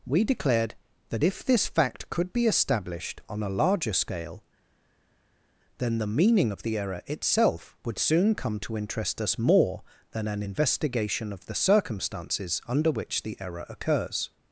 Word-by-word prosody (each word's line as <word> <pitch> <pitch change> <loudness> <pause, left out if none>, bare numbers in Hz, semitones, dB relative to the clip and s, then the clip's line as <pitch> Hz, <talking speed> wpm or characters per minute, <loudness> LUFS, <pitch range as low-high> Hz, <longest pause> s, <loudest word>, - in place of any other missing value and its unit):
We 160 - +3
declared 120 - +1 0.3
that 115 - -2
if 185 +4 +1
this 250 -5 +4
fact - - 0
could 175 +1 -2
be 240 -1 +2
established 105 - 0
on 105 0 -4
a 100 - -3
larger 140 - +1
scale, 85 -2 -2 1.3
then 120 -2 -1
the 110 -2 -2
meaning 170 - +4
of 100 - -7
the 110 -1 -2
error 95 -3 -4
itself - - +1
would 115 - -4
soon 185 +8 +4
come 105 - -4
to 110 +3 -6
interest 105 -1 -3
us - - +1
more - - +4 0.3
than 110 -1 -4
an 105 -1 -3
investigation 110 -1 0
of 95 -2 -11
the - - -8
circumstances 105 - +1
under 145 +6 +2
which 155 - -2
the 110 - -8
error 90 -3 -8
occurs. - - -2
115 Hz, 155 wpm, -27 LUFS, 100-160 Hz, 1.3 s, this